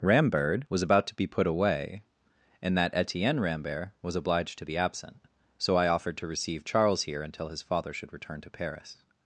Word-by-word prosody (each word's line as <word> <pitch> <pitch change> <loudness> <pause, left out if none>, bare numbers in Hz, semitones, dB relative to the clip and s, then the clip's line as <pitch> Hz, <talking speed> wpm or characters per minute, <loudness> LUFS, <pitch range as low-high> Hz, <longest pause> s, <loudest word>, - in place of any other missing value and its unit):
Rambert 75 - +4
was 95 -8 0
about 100 +2 +5
to 110 - -6
be 95 - -1
put 95 - +1
away, 95 +3 0 0.6
and 90 0 0
that 90 -1 +3
Etienne 90 +10 +1
Rambert 80 +1 -3
was 90 0 -5
obliged 85 -2 0
to - - -11
be - - -6
absent, - - -2 0.4
so 95 - +3
I 90 0 +5
offered 85 -1 0
to 85 - -6
receive 80 -1 -4
Charles 105 -5 +3
here 75 -1 -6
until 80 +1 -8
his 80 -2 -7
father - - -3
should - - -8
return 75 -1 -11
to - - -17
Paris. - - -9
90 Hz, 195 wpm, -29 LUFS, 80-95 Hz, 0.6 s, about